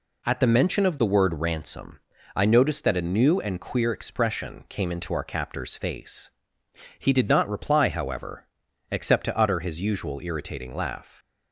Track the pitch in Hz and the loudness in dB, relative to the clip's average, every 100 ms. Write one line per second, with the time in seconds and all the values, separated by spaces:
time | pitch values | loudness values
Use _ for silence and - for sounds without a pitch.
0 | _ _ - 123 120 117 170 - 196 147 | _ _ -4 2 4 6 4 4 2 2
1 | 107 98 95 80 85 80 76 60 50 - | 2 4 4 2 -2 -2 -4 -6 -8 -18
2 | _ _ - - 104 117 139 147 117 90 | _ _ -8 0 4 6 6 2 0 0
3 | 85 98 135 185 104 92 - 123 117 110 | 0 2 2 2 -2 -6 -4 -2 -2 -2
4 | - - 113 - - 52 - - 90 85 | -6 -2 -2 -2 -8 -12 -12 -4 -2 -2
5 | - 80 - 85 76 - 62 - 92 64 | -2 -4 -2 -6 -4 -6 -8 -6 -6 -6
6 | - - - _ _ _ _ _ - _ | -6 -6 -6 _ _ _ _ _ -20 _
7 | - 131 104 147 143 104 - 151 117 80 | 2 2 4 2 0 -6 0 2 2 0
8 | 69 64 50 50 _ _ _ _ _ 101 | -4 -6 -8 -12 _ _ _ _ _ -2
9 | - 123 - 110 104 87 90 80 101 101 | 2 2 0 0 0 0 -2 -4 -2 -2
10 | 80 69 85 78 - 69 64 73 80 50 | -4 -6 -6 -6 -6 -10 -8 -6 -6 -6
11 | - _ _ _ _ | -16 _ _ _ _